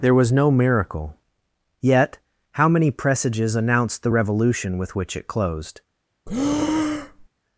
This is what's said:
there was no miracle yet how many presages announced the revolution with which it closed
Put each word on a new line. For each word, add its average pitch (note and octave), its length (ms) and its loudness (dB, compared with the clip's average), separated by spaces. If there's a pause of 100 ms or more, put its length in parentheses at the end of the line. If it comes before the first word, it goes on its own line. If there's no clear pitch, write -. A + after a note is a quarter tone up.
there B2+ 140 4
was B2 160 4
no C#3 180 2
miracle A#2 640 0 (640)
yet C3 380 2 (360)
how D3+ 140 2
many D#3+ 220 2
presages A2+ 640 -2
announced A#2 460 0
the A#2+ 80 -2
revolution A2 680 0
with F#2 180 -6
which F#2 180 -6
it - 140 -10
closed E2 540 -6 (1800)